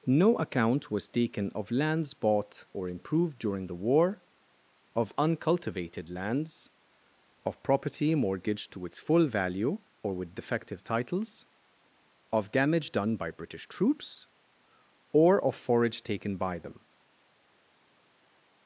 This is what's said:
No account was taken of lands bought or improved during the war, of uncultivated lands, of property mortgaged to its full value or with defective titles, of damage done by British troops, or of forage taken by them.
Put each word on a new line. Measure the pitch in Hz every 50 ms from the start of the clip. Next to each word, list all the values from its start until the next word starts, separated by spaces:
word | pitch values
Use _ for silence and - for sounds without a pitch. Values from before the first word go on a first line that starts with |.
| -
No | 123 131 151 185 220 233
account | - 165 - - 135 113 113 127 143 - -
was | 107 101 - -
taken | - 120 120 113 - 113 98 98 -
of | 104 101 -
lands | 117 127 151 156 156 160 160 139 -
bought | _ - 107 107 104 104 - - - - _ -
or | 101 92 90
improved | 90 90 - - 147 160 175 165 139
during | 120 120 104 98 95 92
the | 87 90
war, | 87 95 117 135 156 170 185 208 - _ _ _ _ _ _ _ _ _ _ _ _ _ _ _
of | 117 113 101 -
uncultivated | - 147 160 165 156 - 156 170 175 - 110 85 92 87 85 - 95 85 80
lands, | 90 90 95 104 117 139 156 160 - - - - _ _ _ _ _ _ _ _ _ _ _ _ _ _ _
of | - - _
property | - - 135 135 - 147 - - 147 151 160
mortgaged | 151 120 95 95 92 - 107 107 107 - - -
to | 95 90
its | 87 -
full | - - - 156 170 165
value | 135 107 104 92 90 90 95 107 135 190 220 _ _ _ _
or | - 104 95
with | 90 92 85 90
defective | - - - 123 113 - - 101 90 _
titles, | - 113 117 123 - 175 190 220 - - - - _ _ _ _ _ _ _ _ _ _ _ _ _ _ _ _ _ -
of | 110 101 101 -
damage | 131 135 147 165 165 147 -
done | - 110 101 110 113
by | 101 90 82
British | - - 85 - - - -
troops, | _ - - 185 247 302 - - - - - - _ _ _ _ _ _ _ _ _ _ _ _ _ _ _ _ _
or | - 151 165 175 190 -
of | - 131 -
forage | - - - 120 117 117 117 113 - -
taken | - 104 98 - 104 98
by | 87 98 92 90 85
them. | - 71 - - _ _ _ _ _ _ _ _ _ _ _ _ _ _ _ _ _ _ _ _ _ _ _ _ _ _ _ _ _ _ _ _ _ _ _ _ _